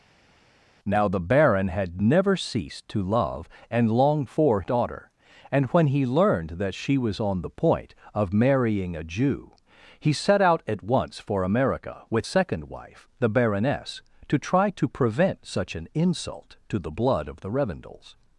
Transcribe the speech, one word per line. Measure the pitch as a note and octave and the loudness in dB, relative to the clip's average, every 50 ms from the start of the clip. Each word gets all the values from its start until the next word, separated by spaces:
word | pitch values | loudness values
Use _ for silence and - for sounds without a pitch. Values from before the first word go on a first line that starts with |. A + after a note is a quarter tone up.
| _ _ _ _ _ _ _ _ _ _ _ _ _ _ _ _ _ | _ _ _ _ _ _ _ _ _ _ _ _ _ _ _ _ _
Now | G#2 G2 G#2 G#2 G2 | 0 2 2 2 2
the | F#2 G2 | 0 -2
Baron | F2 F2 B2 C#3+ D#3 C3+ G2+ F#2+ F#2+ F#2+ | 0 2 4 4 6 6 4 2 0 0
had | F2+ G#2 G2 F2 E2+ F#2 | -2 -4 -4 -4 -2 0
never | G2+ A2 C#3+ F#3 F#3+ G3+ F#3+ | 2 4 4 4 4 2 0
ceased | F3 - - - A2+ D#2 - - - _ - | -2 -4 -6 -4 -6 -6 -6 -12 -18 _ -6
to | - G#2+ | -4 -4
love | F#2+ F#2 A2 A#2+ G2 C2 B1+ C#2 E2+ - - - - _ | -2 0 0 0 0 -2 -4 -8 -12 -16 -20 -20 -12 _
and | A2+ A#2+ A#2+ A2 | 0 2 2 2
long | A2 A#2+ C3+ D3 D3+ D#3 C3+ | 4 4 4 4 2 0 -4
for | - - - D#3 C#3+ A2 G2 | -4 0 2 2 4 2 2
daughter, | F2 - B2+ A#2+ A2 - - - - _ _ _ _ _ - - - - | 0 -2 -2 -2 -2 -2 -6 -12 -16 _ _ _ _ _ -20 -20 -8 -2
and | - C#3 C3+ | 0 0 0
when | B2 - F3 D#3+ | 4 4 4 4
he | C#3 B2+ C#3+ C3+ | 4 2 2 0
learned | A#2+ B2+ D#3 G3 G#3+ D3 F#2 E2 D#2+ | 2 2 2 2 2 2 0 -2 -8
that | E2+ E2+ G2+ F#2+ F#2 | -6 -4 -4 -4 -4
she | - - - C#3 C3+ | -6 -2 0 0 2
was | B2 A2 G2 - | 2 0 -2 -2
on | A2+ G2+ F#2+ F2+ | -2 -2 -2 -2
the | D#2+ - | -4 -6
point | _ - - E3 C3 C#2+ - _ - _ - - - | _ 0 2 2 2 2 -2 _ -20 _ -20 -8 -2
of | G#2+ G#2 F2+ G2 | -2 -2 2 2
marrying | G#2 A#2+ C3+ C#3 C3 B2 A2+ G#2+ G2 F#2 F2+ E2+ | 2 4 4 4 2 2 0 0 -2 -4 -4 -6
a | D#2 D#2 | -8 -8
Jew, | D#2 E2 G2+ C3 C#3+ A2 B1 - - - _ _ _ _ - - - - _ | -8 -4 -2 0 0 -2 -4 -8 -18 -20 _ _ _ _ -20 -20 -20 -20 _
he | - D3+ C#3+ | -2 0 0
set | - - - G3+ G3+ | 0 2 2 2 4
out | G3 F3 E3 E3 _ | 4 2 2 0 _
at | - G#2+ G2 - | -6 -6 -6 -2
once | G2 B2+ B2 E2 C#2 - - | 0 0 0 0 -2 -8 -18
for | - - G#2+ F#2+ F#2 | -6 -4 -2 0 0
America | F#2 G2+ B2 C#3 A#2 F2 - - - - - - _ | 2 2 2 2 0 0 -4 -6 -12 -14 -14 -8 _
with | G#3+ - - | -2 -2 -2
second | - - F#3 F#3 - - E2 D2+ | 0 0 0 0 0 -4 -8 -8
wife, | C2+ C2 B1 A#1 - - - - _ _ _ | -12 -14 -16 -16 -18 -20 -20 -20 _ _ _
the | B2 A2+ | -2 0
Baroness, | G#2 B2+ A#2+ A2+ G2+ G2 A2 C#3 B2+ - - - - - _ _ _ _ - - | 2 2 2 2 2 0 0 0 -2 -4 -6 -12 -14 -16 _ _ _ _ -4 -2
to | - | -2
try | C3+ - - - F3+ G3 G#3+ | -2 0 2 2 2 2 2
to | - - D#3 | 0 -2 -4
prevent | B2+ - - C3+ A#2 G#2+ C3+ F#3 F3+ G#2+ _ - | -4 0 0 0 0 2 2 0 0 0 _ -12
such | - - A2 F#2 - - | -6 -4 -4 -4 -4 -8
an | F2 E2 - _ | -10 -10 -6 _
insult | D3+ E3+ F#3 D#3+ - - - - - _ _ - _ _ _ | 0 2 2 0 -2 -6 -10 -12 -14 _ _ -20 _ _ _
to | - G#2+ | -6 -4
the | D#2 D#2+ | -4 -6
blood | D#2 G#2+ A2+ C3 A#2+ D#2 D2+ | -4 -2 0 0 0 0 -2
of | D2 C#2 - | -6 -12 -10
the | - F#2+ | -8 -4
Revendals. | A2 C#3 C#3+ G#2 D#2+ B1+ A#1 - - - - - - _ _ _ _ | -2 -2 -2 -2 -4 -10 -12 -16 -20 -20 -20 -20 -20 _ _ _ _